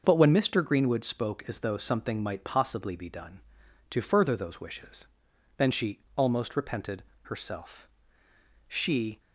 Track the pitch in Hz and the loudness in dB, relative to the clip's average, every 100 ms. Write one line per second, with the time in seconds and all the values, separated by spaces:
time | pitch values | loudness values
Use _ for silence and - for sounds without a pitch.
0 | - 165 147 175 - 190 156 139 131 117 | 6 8 8 8 4 0 2 2 2 0
1 | - - 107 101 - 110 117 104 - 117 | -2 -4 -4 -4 -8 -6 -4 -2 -2 -2
2 | 107 110 104 98 - 135 127 110 101 87 | -2 -4 -4 -6 -2 0 0 -4 -6 -8
3 | 87 85 85 95 - - - _ _ 123 | -10 -14 -16 -20 -20 -20 -20 _ _ -4
4 | - 208 165 113 87 - 87 - - - | 2 2 4 0 -4 -10 -14 -14 -14 -16
5 | - _ _ _ _ - 135 - 110 101 | -16 _ _ _ _ 0 0 2 -4 -6
6 | _ - 131 120 117 - - 110 101 95 | _ 0 2 2 -2 -4 -4 -6 -6 -10
7 | - _ - 107 - 87 - - - _ | -12 _ -12 -10 -8 -10 -12 -20 -20 _
8 | _ _ _ _ _ _ _ - - 135 | _ _ _ _ _ _ _ -4 0 0
9 | 110 104 _ | 0 -8 _